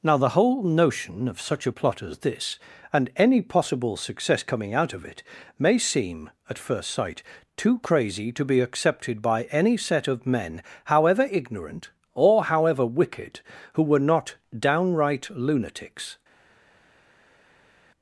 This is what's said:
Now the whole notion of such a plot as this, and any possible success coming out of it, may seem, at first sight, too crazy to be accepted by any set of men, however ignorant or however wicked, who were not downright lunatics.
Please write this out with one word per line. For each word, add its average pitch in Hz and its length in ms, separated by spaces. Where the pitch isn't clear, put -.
Now 156 140
the 131 120
whole 233 340
notion 151 640
of 107 120
such - 280
a 123 40
plot - 320
as 80 180
this, - 380
and 135 240
any 240 240
possible 123 560
success - 480
coming 107 280
out 147 200
of 78 100
it, - 220
may 190 180
seem, 87 540
at 120 80
first - 320
sight, 95 320
too 233 220
crazy 110 520
to 139 140
be 131 160
accepted 120 600
by 117 220
any 196 300
set - 320
of 127 200
men, 98 340
however 165 460
ignorant 113 580
or 190 320
however 160 400
wicked, - 560
who 160 100
were 147 160
not 147 360
downright 147 720
lunatics. - 880